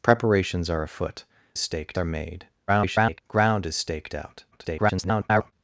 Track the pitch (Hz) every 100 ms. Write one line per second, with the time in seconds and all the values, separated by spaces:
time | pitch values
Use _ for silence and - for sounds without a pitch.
0 | - 117 113 101 92 90 85 80 78 -
1 | 80 - - _ _ - - 82 76 -
2 | 82 80 78 85 - _ - 101 101 -
3 | 110 - _ 107 110 107 87 - - 78
4 | - 73 76 - _ _ - 80 104 95
5 | 98 107 - 107 - _